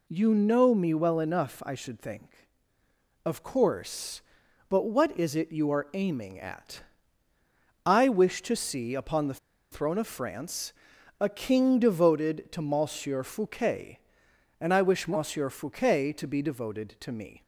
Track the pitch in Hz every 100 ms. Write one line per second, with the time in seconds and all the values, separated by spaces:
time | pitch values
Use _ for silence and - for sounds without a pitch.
0 | _ 165 220 214 208 240 254 220 170 156
1 | 170 165 156 175 135 - - 135 - 113
2 | - 104 - _ _ _ _ _ _ _
3 | _ _ 165 - - 262 202 98 - -
4 | - - _ _ _ _ _ 190 220 220
5 | 311 - 170 151 160 156 147 143 143 190
6 | 196 135 98 92 92 - - - - _
7 | _ _ _ _ _ _ _ _ 170 208
8 | 262 196 185 - - - - 139 117 131
9 | - 156 147 131 _ _ _ - 151 185
10 | 220 - 120 92 170 - - _ _ -
11 | - _ 202 - - 262 262 254 233 170
12 | 170 151 156 156 - 180 151 147 151 -
13 | 147 135 131 - 214 - 226 113 - -
14 | _ _ _ _ _ _ 165 185 185 180
15 | - 165 147 156 135 - 147 - 254 160
16 | 139 147 147 143 143 123 110 104 104 -
17 | - 113 82 53